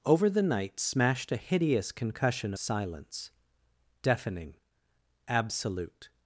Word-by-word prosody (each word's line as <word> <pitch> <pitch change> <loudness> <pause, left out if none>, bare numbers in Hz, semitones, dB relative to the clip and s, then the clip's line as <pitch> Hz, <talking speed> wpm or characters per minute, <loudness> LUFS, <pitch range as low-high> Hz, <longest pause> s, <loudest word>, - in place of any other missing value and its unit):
Over 165 +8 +6
the 210 +1 +3
night 100 - -1
smashed 130 0 +2
a - - +1
hideous 165 -6 +1
concussion 115 -2 -1
silence, 95 -8 -5 0.7
deafening, 80 -6 -1 0.7
absolute. 110 -6 -2
115 Hz, 95 wpm, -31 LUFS, 95-140 Hz, 0.7 s, Over